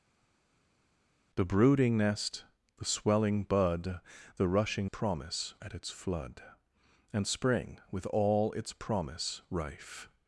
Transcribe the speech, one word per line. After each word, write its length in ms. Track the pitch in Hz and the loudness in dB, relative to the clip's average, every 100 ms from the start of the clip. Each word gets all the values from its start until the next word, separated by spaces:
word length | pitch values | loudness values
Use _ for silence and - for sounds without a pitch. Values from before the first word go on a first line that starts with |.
| _ _ _ _ _ _ _ _ _ _ _ _ _ | _ _ _ _ _ _ _ _ _ _ _ _ _
The 120 | - 90 | -2 2
brooding 500 | 95 127 139 123 113 | 6 6 6 4 4
nest, 480 | 104 104 - - - _ _ _ | 2 0 -6 -10 -16 _ _ _
the 80 | |
swelling 600 | 104 - 104 104 107 104 | -6 -2 2 4 4 0
bud, 560 | 92 98 92 85 90 90 - - - | 2 4 4 2 -4 -8 -12 -20 -20
The 120 | - 92 | 0 2
rushing 420 | 98 107 - | 4 2 -2
promise 680 | 98 - 110 80 69 - - - | -4 -2 -2 -2 -6 -8 -8 -12
at 140 | - | -12
its 160 | - - | -12 -12
flood, 500 | - - 85 64 - - - _ _ _ _ _ | -8 -4 -4 -6 -14 -20 -20 _ _ _ _ _
And 140 | 107 98 | -4 -2
Spring 540 | - 131 113 - - - | -2 0 0 -2 -14 -10
with 160 | 92 - | -8 -2
all 460 | 107 101 104 107 | 0 4 4 2
its 200 | - - | -2 -10
promise 680 | - - 104 71 80 - - _ | -12 -2 -2 -2 -6 -8 -8 _
rife. 580 | 90 73 - - - - _ | -6 -6 -10 -16 -16 -18 _